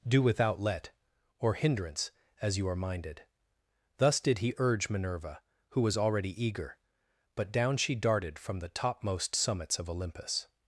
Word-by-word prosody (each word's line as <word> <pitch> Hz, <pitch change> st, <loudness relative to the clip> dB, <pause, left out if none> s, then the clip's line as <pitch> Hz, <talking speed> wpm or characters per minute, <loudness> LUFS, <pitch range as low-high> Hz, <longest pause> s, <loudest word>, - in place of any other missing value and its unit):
Do 135 Hz, +3 st, +7 dB
without 110 Hz, -4 st, +3 dB
let 100 Hz, -4 st, -2 dB, 0.5 s
or 115 Hz, -2 st, +3 dB
hindrance 100 Hz, -, 0 dB, 0.3 s
as 105 Hz, -2 st, +1 dB
you 100 Hz, -1 st, -1 dB
are 90 Hz, -, -1 dB
minded." 90 Hz, -1 st, -6 dB, 0.7 s
Thus 140 Hz, +2 st, +6 dB
did 130 Hz, -7 st, +3 dB
he 120 Hz, +4 st, 0 dB
urge 120 Hz, -7 st, +2 dB
Minerva 95 Hz, -5 st, -5 dB, 0.3 s
who 130 Hz, -, +2 dB
was 110 Hz, -2 st, +3 dB
already 105 Hz, 0 st, 0 dB
eager, 110 Hz, -3 st, -3 dB, 0.6 s
but 105 Hz, -1 st, -3 dB
down 125 Hz, +3 st, +3 dB
she 140 Hz, +2 st, +2 dB
darted 105 Hz, -9 st, +1 dB
from 95 Hz, -, -6 dB
the 85 Hz, -1 st, -8 dB
topmost 100 Hz, -3 st, -2 dB
summits -, -, +2 dB
of 85 Hz, 0 st, -7 dB
Olympus. 85 Hz, 0 st, -4 dB
105 Hz, 155 wpm, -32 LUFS, 95-120 Hz, 0.7 s, Do